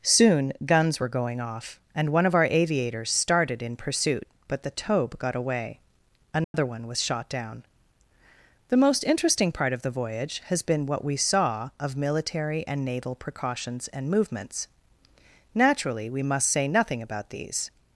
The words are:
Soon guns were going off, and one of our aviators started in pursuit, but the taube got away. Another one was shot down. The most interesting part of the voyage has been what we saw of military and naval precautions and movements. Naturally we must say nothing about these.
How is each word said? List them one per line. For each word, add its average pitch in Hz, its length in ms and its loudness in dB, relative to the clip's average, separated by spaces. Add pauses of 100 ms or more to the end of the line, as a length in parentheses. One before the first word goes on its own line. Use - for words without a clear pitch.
Soon 151 480 6 (140)
guns 160 340 4
were 127 100 -2
going 120 300 -4
off, 117 380 -10 (160)
and 151 160 0
one 165 160 4
of 185 80 4
our 170 120 6
aviators 127 640 0
started 147 500 0
in 120 140 -6
pursuit, - 480 -2 (240)
but - 160 -4
the 143 80 -6
taube 165 480 -2
got 127 160 -4
away. 123 440 -4 (540)
Another 156 320 0
one 117 220 -8
was 117 120 -6
shot 120 300 -4
down. 117 340 -8 (1040)
The 247 80 4
most 277 260 6
interesting 302 480 2
part 131 220 0
of 123 80 -6
the 131 100 -2
voyage 120 540 -4
has 175 180 -2
been 151 240 0
what 143 160 -2
we 143 140 -2
saw 131 520 2 (100)
of 139 180 -4
military 151 680 -2
and 139 200 -2
naval 127 300 -4
precautions 123 760 -8
and 135 180 -6
movements. 165 580 -2 (840)
Naturally 156 560 2
we 135 140 -2
must 139 280 0
say 139 160 2
nothing 151 340 0
about 107 280 -8
these. - 400 -6 (260)